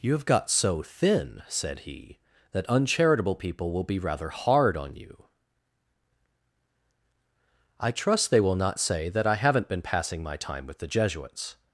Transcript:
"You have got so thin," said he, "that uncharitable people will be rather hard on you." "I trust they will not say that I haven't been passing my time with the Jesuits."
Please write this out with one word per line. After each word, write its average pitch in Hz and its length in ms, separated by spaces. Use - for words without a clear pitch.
"You 127 120
have 151 120
got - 240
so 87 320
thin," 76 640
said 69 340
he, - 380
"that 95 160
uncharitable 131 680
people 87 360
will 90 120
be 95 160
rather 78 300
hard 123 460
on 69 200
you." - 300
"I 117 140
trust - 380
they 117 100
will 95 160
not 95 240
say 82 300
that 107 160
I 107 100
haven't 131 320
been 90 140
passing 82 420
my 76 140
time 69 280
with 67 120
the 82 100
Jesuits." 82 720